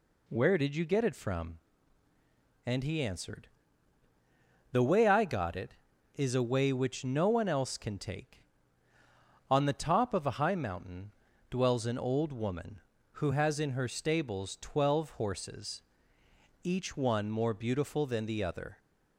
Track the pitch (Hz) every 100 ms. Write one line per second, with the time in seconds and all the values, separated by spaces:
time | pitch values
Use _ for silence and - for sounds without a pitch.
0 | _ _ _ 113 143 185 143 147 160 202
1 | 226 135 - 87 82 82 _ _ _ _
2 | _ _ _ _ _ _ - 127 135 160
3 | 120 87 - - - _ _ _ _ _
4 | _ _ _ _ _ _ _ 123 123 196
5 | 226 202 196 107 85 90 - - _ _
6 | _ - 135 127 120 131 139 127 127 -
7 | 131 139 190 233 208 143 131 - 113 101
8 | - 95 - - _ _ _ _ _ _
9 | - - _ _ _ 135 143 135 151 190
10 | 247 190 143 113 151 196 120 90 - 90
11 | 101 _ _ _ _ 123 127 123 117 120
12 | 127 135 160 127 107 85 90 101 _ _
13 | _ - 147 135 151 147 151 127 123 -
14 | 156 160 131 98 95 - - 147 143 151
15 | 156 - 107 92 - - 101 - _ _
16 | _ _ _ _ _ _ 175 185 - -
17 | 127 107 104 110 117 104 117 127 139 151
18 | 143 113 110 107 90 - - - _ _
19 | _